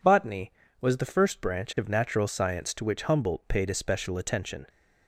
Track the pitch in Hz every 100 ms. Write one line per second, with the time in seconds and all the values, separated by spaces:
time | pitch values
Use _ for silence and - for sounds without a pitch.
0 | 185 196 117 98 95 _ _ _ 127 127
1 | 127 - 196 - 95 90 98 - 104 104
2 | 113 110 104 - 92 87 - - 110 101
3 | - 156 113 - _ 101 95 92 - 95
4 | - 92 - 107 90 85 65 _ _ _